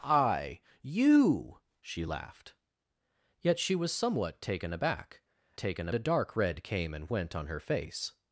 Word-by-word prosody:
"I, - - +3 0.2
you!" 270 - +5 0.2
she - - -6
laughed. - - -9 0.9
Yet 175 -1 +3
she 190 +2 +2
was 170 -1 -1
somewhat 235 +6 -1
taken 85 -3 -4
aback, 85 - -3 0.4
taken 85 0 -4
a 120 - +1
dark 160 +5 0
red 85 -1 0
came 85 -6 -3
and 75 0 -11
went 90 -8 -3
on 75 -3 -5
her 75 -1 -6
face. - - -4
110 Hz, 145 wpm, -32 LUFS, -, 0.9 s, you